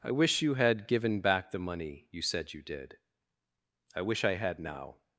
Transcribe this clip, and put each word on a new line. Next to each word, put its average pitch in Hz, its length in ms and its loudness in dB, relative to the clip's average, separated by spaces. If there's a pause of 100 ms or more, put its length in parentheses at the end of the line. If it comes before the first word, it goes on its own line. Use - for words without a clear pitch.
I 117 80 -4
wish 160 300 4
you 147 140 2
had 117 320 4
given 113 340 2
back 95 300 4
the 95 80 -4
money, 85 520 -6
you 85 100 -8
said 82 320 -4
you 76 80 -12
did."" 71 360 -10 (960)
I 87 60 -4
wish 107 220 -2
I 98 120 2
had 90 260 -2
now." 71 420 -10 (160)